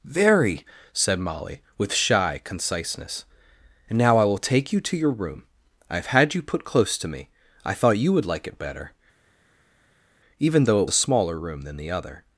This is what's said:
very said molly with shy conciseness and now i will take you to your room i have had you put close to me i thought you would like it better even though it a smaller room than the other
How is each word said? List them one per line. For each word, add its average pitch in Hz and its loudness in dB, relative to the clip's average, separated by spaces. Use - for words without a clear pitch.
very 170 2
said 95 0
molly 82 -8
with 101 -2
shy 90 2
conciseness - -8
and 113 0
now 120 6
i 107 6
will 101 0
take 139 -2
you 196 0
to - -4
your 156 0
room 90 -8
i - -8
have 87 -6
had 147 4
you 180 -4
put - -6
close - 0
to - -8
me 69 -12
i 101 -4
thought 110 2
you 156 2
would 185 2
like 82 -6
it - -14
better - -10
even 156 4
though 107 4
it 92 0
a - 0
smaller 92 0
room 78 -8
than 73 -12
the 76 -8
other 76 -8